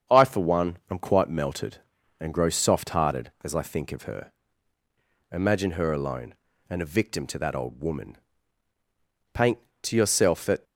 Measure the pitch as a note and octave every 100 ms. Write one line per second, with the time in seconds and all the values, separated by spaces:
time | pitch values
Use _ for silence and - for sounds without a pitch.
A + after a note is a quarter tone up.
0 | _ B2+ C3+ G#2 E2 E2+ F2 F2 _ F#2
1 | - G2 - D#2+ C#2 D2 - - _ _
2 | _ _ D#2+ D#2 E2+ - - F#2 - F2
3 | D2+ C2 A#1+ _ D2 D#2+ - E2 C#2 C2+
4 | - G1+ - _ _ _ _ _ _ _
5 | _ _ _ F2 G2 G#2 F#2+ E2+ E2 D2
6 | C#2 B1+ A#1 - _ _ _ F2 D#2+ F#2
7 | G#2+ - C#2 - D2+ C#2 B1+ B1 D#2 D2
8 | G1+ - _ _ _ _ _ _ _ _
9 | _ _ _ - A#2+ A2+ _ _ - A2+
10 | G2+ - F#2+ E2 - F#2+ _